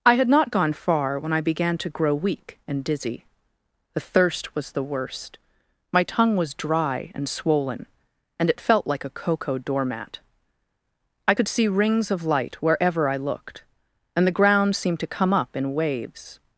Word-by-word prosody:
I 240 0 +8
had 260 0 +3
not 290 +1 +5
gone 155 -10 +2
far 145 -4 0
when 160 +3 -5
I 160 0 +2
began 170 +2 0
to 175 - -4
grow 155 -2 +1
weak 190 +6 -4
and 140 -2 -3
dizzy. 135 -6 -4 0.7
The - - -2
thirst 180 -3 +1
was 150 -2 -5
the 140 - -3
worst; 135 -1 -6 0.5
my 180 0 +5
tongue 230 +3 +2
was 165 -7 -1
dry 155 -4 -2
and 140 -1 -5
swollen, 145 -6 -1 0.5
and 165 0 +2
it - - +2
felt 220 -4 +3
like 145 -1 -2
a 135 - -7
cocoa 150 -3 -3
doormat. 130 -4 -4 1.1
I - - +6
could 205 0 +1
see 230 -2 +2
rings 210 +2 +2
of 185 -4 -1
light 145 -4 -1
wherever 160 -2 +3
I 135 - 0
looked, 140 +1 -7 0.5
and 175 +2 +4
the 185 -1 +1
ground 200 0 +5
seemed 175 -3 -2
to 165 - -6
come 190 0 +3
up 195 - 0
in 135 0 -2
waves. 145 -6 -4
160 Hz, 175 wpm, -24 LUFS, 140-190 Hz, 1.1 s, I